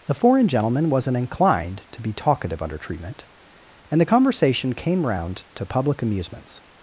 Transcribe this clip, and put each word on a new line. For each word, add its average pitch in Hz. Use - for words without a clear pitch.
The 143
foreign 247
gentleman 127
wasn't 127
inclined 120
to -
be 110
talkative 101
under 78
treatment, 85
and 156
the 165
conversation 160
came 170
round 90
to 98
public 135
amusements. -